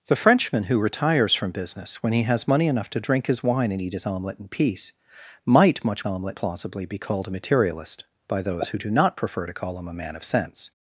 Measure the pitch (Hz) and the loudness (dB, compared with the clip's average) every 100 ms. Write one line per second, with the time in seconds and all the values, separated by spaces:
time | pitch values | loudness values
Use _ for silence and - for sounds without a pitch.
0 | - 143 - 247 - 120 98 123 104 - | 2 4 6 4 2 -2 0 0 0 0
1 | 151 156 104 - 95 95 90 - - - | 0 2 2 0 -2 -2 -2 -2 -4 -2
2 | 113 117 117 120 - 139 165 123 - 117 | 0 2 2 0 2 2 4 0 -2 -6
3 | - 135 - 123 123 127 117 95 92 95 | 0 0 2 0 2 0 0 -2 -4 -4
4 | 104 92 95 - 98 - 147 98 - _ | -4 -4 -6 -8 -12 -2 0 0 -4 _
5 | _ - - - - 131 190 - 117 101 | _ -20 -20 -8 4 8 8 4 -2 -2
6 | 104 92 95 - 95 87 95 98 92 98 | -4 -4 -6 -4 -4 -2 -6 -6 -8 -8
7 | - 101 95 92 - 139 95 80 80 - | -4 -4 -2 -6 2 2 2 0 -4 -6
8 | - _ - 98 95 87 - 104 107 117 | -8 _ -4 -2 -2 -2 -2 -4 0 2
9 | 180 - - - 87 - 92 90 87 85 | 2 0 -6 -4 -8 -6 -6 -6 -8 -8
10 | 80 80 - 120 82 - - _ _ | -8 -4 0 0 0 -4 -4 _ _